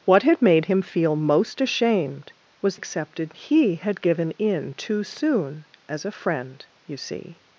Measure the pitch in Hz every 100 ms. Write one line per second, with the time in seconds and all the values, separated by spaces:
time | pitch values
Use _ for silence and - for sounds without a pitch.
0 | - 190 269 339 240 160 160 190 185 175
1 | 160 151 151 151 226 - 269 - 233 208
2 | 143 139 143 _ _ _ 202 - - 175
3 | 151 - 160 - - 311 240 170 208 196
4 | 175 165 165 - 214 175 - - - 208
5 | 202 - 302 254 139 151 151 _ - 151
6 | 196 - 190 147 131 131 - _ - 139
7 | - - - 165 _